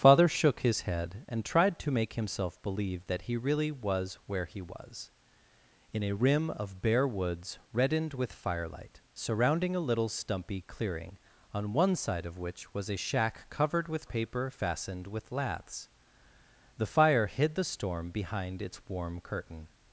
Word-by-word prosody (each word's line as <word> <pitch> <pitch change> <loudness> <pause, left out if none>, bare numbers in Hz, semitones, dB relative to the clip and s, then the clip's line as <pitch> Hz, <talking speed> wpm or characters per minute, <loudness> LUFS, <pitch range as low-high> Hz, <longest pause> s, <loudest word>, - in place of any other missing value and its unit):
Father 140 +6 +12
shook 150 -3 +3
his 115 -3 +3
head 85 +6 -4
and 115 -5 -3
tried 170 - +5
to 150 - -1
make 115 -4 +1
himself 95 -5 -3
believe 95 -3 -3
that 90 0 -1
he 120 +5 -2
really 150 +5 +1
was 95 -7 -2
where 95 -3 -2
he 95 - -10
was 90 - -11 0.8
in 110 -2 -1
a 100 0 0
rim 140 +8 +4
of 95 -2 -7
bare 120 +6 +4
woods 90 -4 -3
reddened 145 +5 +2
with 125 -2 -2
firelight, 85 -2 -6
surrounding 150 +11 +2
a 180 - +1
little 115 -7 +1
stumpy 95 -3 -3
clearing, 95 -1 -5 0.4
on 105 0 -3
one 180 +6 +5
side 85 - -2
of 85 +2 -9
which 90 0 -8
was 100 0 -4
a 100 - -1
shack 110 +4 0
covered 165 +3 +1
with 160 0 -4
paper 125 +2 -2
fastened 90 -3 -4
with 110 +4 -7
laths. 135 0 -4 0.9
The 110 - 0
fire 150 -6 +6
hid 150 +8 +1
the 185 - +2
storm 85 - -3
behind 95 -1 -4
its 95 -3 -8
warm 85 -2 -5
curtain. 80 -1 -8
110 Hz, 165 wpm, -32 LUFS, 95-135 Hz, 0.9 s, Father